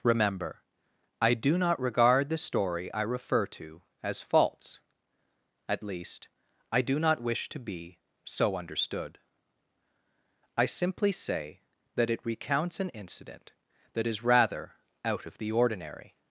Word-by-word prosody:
Remember, 105 -6 +2 0.6
I 115 +1 +6
do 140 +8 +2
not 175 -3 +2
regard 125 +2 +5
the 160 - 0
story 90 - -1
I 110 - 0
refer 125 +3 0
to 80 +2 -13 0.2
as - - -2
false, - - +2 0.9
at - - -1
least 90 -4 -5 0.4
I 125 +3 +5
do 135 +3 0
not 160 -3 +3
wish 120 -1 -2
to 150 - -7
be 90 -7 -9 0.2
so - - +1
understood. - - -3 1.4
I - - +6
simply 190 +3 +2
say 75 - -1 0.3
that 120 -1 +2
it 115 - -2
recounts 140 - -1
an 190 -1 -1
incident 105 - -10 0.4
that 115 0 -1
is 110 -1 -2
rather 120 0 +4 0.3
out - - -1
of - - -13
the 110 0 -4
ordinary. 110 -10 -1
115 Hz, 135 wpm, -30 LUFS, 100-140 Hz, 1.4 s, I